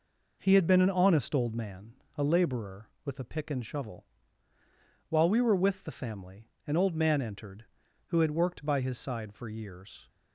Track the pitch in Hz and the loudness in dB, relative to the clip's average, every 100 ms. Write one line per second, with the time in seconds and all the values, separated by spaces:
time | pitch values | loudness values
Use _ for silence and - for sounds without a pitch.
0 | _ _ _ _ - 190 170 185 185 180 | _ _ _ _ 4 4 6 4 4 4
1 | 190 160 - 143 120 113 110 92 110 - | 4 4 2 -2 0 -4 -6 -10 -16 -20
2 | _ - 147 175 165 123 101 95 110 _ | _ -4 2 2 2 -2 -6 -12 -18 _
3 | - 131 123 156 - 135 117 143 117 92 | -10 -8 -6 -6 -4 -6 -6 -8 -8 -12
4 | _ _ _ _ _ _ _ _ _ _ | _ _ _ _ _ _ _ _ _ _
5 | _ 156 170 220 240 190 190 - - - | _ 2 4 4 4 4 2 0 -12 -8
6 | 120 101 92 98 - _ - 156 190 160 | -6 -6 -10 -16 -20 _ -2 0 2 2
7 | 160 147 117 101 101 98 - _ _ _ | 2 2 -2 -6 -12 -14 -20 _ _ _
8 | _ 165 160 151 175 - 151 143 131 127 | _ 2 2 2 0 0 -2 0 0 -4
9 | - 117 107 - 117 110 104 90 95 - | -4 -6 -6 -8 -8 -6 -8 -10 -16 -20
10 | - _ _ | -20 _ _